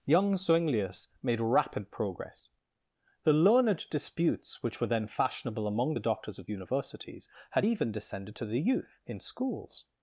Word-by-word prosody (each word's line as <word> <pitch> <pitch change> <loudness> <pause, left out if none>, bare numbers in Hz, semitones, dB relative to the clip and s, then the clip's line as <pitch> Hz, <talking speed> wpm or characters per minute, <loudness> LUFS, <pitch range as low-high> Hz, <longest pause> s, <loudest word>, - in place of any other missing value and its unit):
Young 195 +7 +5
Zuinglius 160 - +2
made 120 -3 +1
rapid 115 -3 +1
progress. 95 -4 -5 0.7
The 155 - +6
learned 205 +4 +5
disputes 160 +2 0
which - - -3
were - - +2
then 115 -2 +1
fashionable 110 -1 -1
among 120 +9 0
the - - -1
doctors - - -2
of - - -10
universities 105 +7 -4 0.2
had 205 - +3
even 210 - +2
descended 105 -1 -5
to 115 - -4
the 115 +4 -1
youth 255 - 0
in - - -7
schools. 255 0 -4
125 Hz, 150 wpm, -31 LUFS, 105-170 Hz, 0.7 s, The